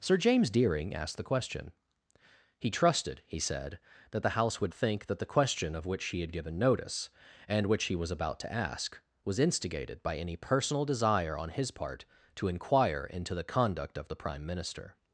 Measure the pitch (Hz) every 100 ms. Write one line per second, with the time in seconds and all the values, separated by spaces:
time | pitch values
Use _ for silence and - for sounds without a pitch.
0 | - 185 226 254 156 113 120 76 87 76
1 | 78 - - 131 - - - _ _ _
2 | _ _ _ _ _ _ 120 - 170 -
3 | - 65 _ 80 - 69 69 - _ -
4 | - 110 117 113 117 - 98 - 113 104
5 | - 98 - 147 135 - 80 80 82 95
6 | - 90 82 82 78 82 127 120 - -
7 | - _ - - - 107 101 107 - 90
8 | 85 80 80 - - 113 110 - - -
9 | _ _ - 98 165 - 87 76 64 -
10 | 82 78 85 85 - 131 - 143 147 127
11 | 110 104 82 76 80 107 127 - 71 64
12 | - _ _ - 98 90 - 135 113 73
13 | 69 90 87 87 - 131 117 78 71 -
14 | - - 80 73 76 87 80 - - _
15 | _